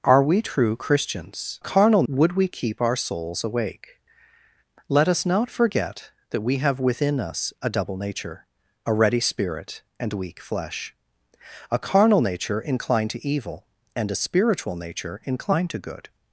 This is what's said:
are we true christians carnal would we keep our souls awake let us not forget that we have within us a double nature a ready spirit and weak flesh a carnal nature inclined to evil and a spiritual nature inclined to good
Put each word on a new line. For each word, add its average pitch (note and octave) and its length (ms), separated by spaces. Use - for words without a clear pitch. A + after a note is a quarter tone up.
are C3+ 200
we F3 180
true A2+ 340
christians - 840
carnal G3+ 480
would D#3 280
we F#3+ 120
keep - 340
our A#2+ 160
souls E2+ 460
awake A2 560
let D3 180
us F3+ 160
not G3 280
forget B2 580
that G#2+ 100
we B2+ 160
have C3+ 220
within C3+ 420
us - 400
a B2+ 80
double G2 280
nature F#2+ 500
a A2+ 60
ready A2 280
spirit F2 500
and G#2+ 160
weak F#2 340
flesh - 460
a A#2+ 60
carnal G3 460
nature G2+ 360
inclined A#2 520
to - 160
evil C3 400
and G#2+ 160
a F#2+ 40
spiritual F3+ 600
nature E2+ 480
inclined D#3+ 440
to - 80
good - 320